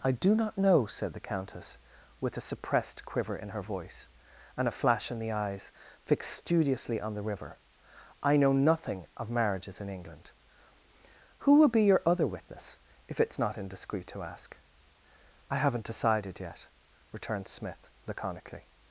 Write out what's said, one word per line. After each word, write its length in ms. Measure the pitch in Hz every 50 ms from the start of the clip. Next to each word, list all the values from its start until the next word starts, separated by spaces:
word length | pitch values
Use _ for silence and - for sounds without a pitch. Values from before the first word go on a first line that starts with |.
| -
"I 80 | 135
do 220 | 131 - - 190 214
not 240 | 220 226 214 -
know," 300 | 196 196 196 185 147 113
said 260 | 101 - - 107 90 78
the 60 | -
Countess 580 | - - 107 95 95 - - 90 - - - - - - - - - - - -
with 160 | 131 123 -
a 120 | 120 -
suppressed 580 | - 131 - - - - 127 - - - - -
quiver 300 | - - 131 104 107 104
in 140 | 80 104 104
her 120 | 95 107
voice, 460 | 95 107 104 92 85 - - - - - - - - - - - - - -
and 100 | - 131
a 100 | 123 -
flash 340 | - - 131 120 113 - -
in 80 | 120 113
the 120 | 113 110
eyes 400 | 107 107 104 101 98 98 - - _ - - - - - _
fixed 300 | - 151 - - - -
studiously 680 | - - - 170 170 156 143 131 - - - 117 107
on 140 | 92 110 104
the 80 | 104
river. 380 | 101 107 104 95 85 73 - - _ _ _ _ _ - - - - - - _ -
"I 120 | 143 147
know 160 | 147 139 139
nothing 540 | 135 135 139 156 165 - - - 101 92 82 - _
of 140 | - 110 107
marriages 500 | 120 120 113 104 98 92 - 101 90 -
in 100 | 101 98
England. 420 | 98 92 85 85 80 80 - - - _ _ _ _ - - - _ _ _ _ _ - - - - - - - _ _
Who 200 | - 277 285 294
will 100 | 311 254
be 140 | 220 220 214
your 180 | 202 190 - -
other 240 | 170 180 175 160
witness, 520 | 110 92 85 - - - - - - - - - - - - _
if 120 | - - -
it's 200 | - - - -
not 200 | 123 104 95 113
indiscreet 480 | 98 92 92 - - - - 95 92
to 160 | - - 101 87
ask?" 340 | 82 90 - - - - - _ _ _ _ _ _ _ _ _ _ - - - - - - - _
"I 60 | 139
haven't 280 | 139 139 143 120 117 107
decided 540 | - 113 - - 117 110 107 98 98 90 -
yet," 280 | 92 85 - - - - _ _ _ _ _ _ _ _
returned 360 | - 107 - - 113 98 98
Smith, 400 | - - - 110 95 - - - - _ _ _
laconically. 580 | - 104 - - 98 87 85 _ - - 82 - _ _ _ _ _